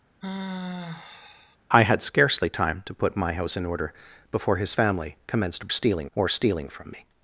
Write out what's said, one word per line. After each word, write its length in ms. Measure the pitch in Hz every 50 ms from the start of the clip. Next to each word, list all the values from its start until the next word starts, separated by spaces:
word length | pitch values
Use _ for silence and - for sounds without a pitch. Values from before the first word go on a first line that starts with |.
| _ _ _ _ - 190 190 190 190 190 185 185 185 180 180 180 175 170 165 165 - - - - - - - - - _ _ _ _ _ -
I 100 | 117 110
had 180 | 92 - -
scarcely 480 | - - - - 147 139 - - - 85
time 320 | - - 92 82 80 90 -
to 100 | - -
put 220 | - 104 92 -
my 160 | 101 92 85
house 240 | 85 90 90 82 -
in 100 | 95 90
order 280 | 87 87 82 80 78 - - - - - - _ _
before 280 | - 110 - - 98
his 160 | 87 101 -
family 440 | - - 113 104 95 90 78 78 - _ _ -
commenced 400 | - 117 101 87 85 - - -
stealing, 400 | - - - 117 98 82 73 71 _
or 120 | 110 98 85
stealing 400 | - - - 110 92 82 69 -
from 220 | - - 78 -
me. 160 | - - - _ _ _